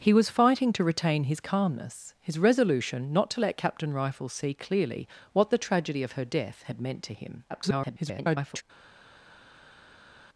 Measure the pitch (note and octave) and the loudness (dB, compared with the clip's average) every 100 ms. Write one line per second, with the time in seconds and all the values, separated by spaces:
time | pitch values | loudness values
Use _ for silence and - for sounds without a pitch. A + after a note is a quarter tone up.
0 | G#3 G#3+ G#3+ - A#3+ C4 B3+ G#3 E3+ D#3+ | 8 6 4 4 4 6 0 2 0 2
1 | E3+ D3+ C#3 D3+ - G3 G3 B2 B2 - | 2 2 0 -4 -2 0 0 -2 -8 -12
2 | - _ - D#3 G3+ B3+ G#3+ C3 - B2 | -18 _ -8 2 4 4 4 2 0 -6
3 | C3+ D#3 - - G3+ - F3 - D3+ C#3 | 0 0 0 -2 -2 0 -4 -2 -4 -2
4 | C3+ - C3 - C#3+ C#3 - G3 C#3 A2 | -4 -4 -10 -6 -6 -6 -2 -2 0 -4
5 | - - - F#3+ G#3 A#3+ - F#3 E3 C#3+ | -10 -18 -2 2 2 2 2 0 0 -4
6 | B2+ - B2 D#3+ G#2 - - A#2 B2 C3 | -4 -6 -2 -2 -4 -10 -12 -8 -6 -8
7 | - G#2+ - - - - F#3 C#3 C3+ A#2 | -10 -12 -12 -14 -14 -6 -2 -2 -2 -6
8 | D3+ - D3+ D3+ C#3 - - - - - | -6 -2 0 0 -2 -10 -14 -20 -20 -20
9 | - - - - - - - - - - | -20 -20 -20 -20 -20 -20 -20 -20 -20 -20
10 | - - - | -20 -20 -20